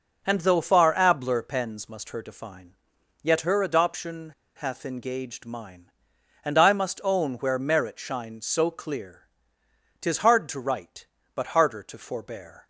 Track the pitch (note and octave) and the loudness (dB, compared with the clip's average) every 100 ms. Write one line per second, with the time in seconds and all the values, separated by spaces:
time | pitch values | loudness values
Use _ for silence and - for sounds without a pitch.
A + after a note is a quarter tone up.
0 | _ _ - G3 E3+ F3 - F#3 E3 E3 | _ _ -2 0 4 2 6 6 6 6
1 | F#3 D#3 B2+ B2 A2+ C3+ A#2 G#2+ - A2 | 4 4 0 -2 0 -4 -4 -8 -12 -14
2 | - A#2 G#2+ - A2 F#2 F2+ _ _ _ | -8 -10 -10 -12 -14 -14 -20 _ _ _
3 | _ _ D3 D#3+ D#3+ G3+ F#3+ D#3+ E3+ - | _ _ 0 2 2 0 2 2 2 -2
4 | E3+ E3 D#3+ - _ _ C#3 B2+ C3+ B2+ | -10 -10 -14 -20 _ _ -8 -6 -8 -8
5 | B2+ C3 B2+ - A#2+ A#2 G2+ F2+ F2+ _ | -6 -6 -8 -12 -12 -12 -12 -18 _ _
6 | _ _ _ _ D3 D3 F3+ G3+ F#3+ - | _ _ _ _ 0 6 6 4 -2 -4
7 | G3 F#3+ D3 B2 C3+ C3 C#3 D#3+ A#2 - | -2 0 0 -2 -2 -2 0 0 0 -8
8 | - B2+ A2+ A2 - - E3 E3 - C#3 | -8 -8 -8 -12 -6 0 0 -2 -8 -8
9 | F#2+ F2 _ _ _ _ _ _ _ _ | -8 -18 _ _ _ _ _ _ _ _
10 | E3+ D3+ A3 A#3 D3+ C#3 B2 A#2+ F2 - | -4 2 4 4 0 -6 -4 -4 -6 -20
11 | _ _ _ - B2+ E3 D3+ A2 - - | _ _ _ -8 0 4 4 0 -14 -18
12 | - A#2+ G#2+ A2 E2+ - | -10 -10 -8 -14 -14 -20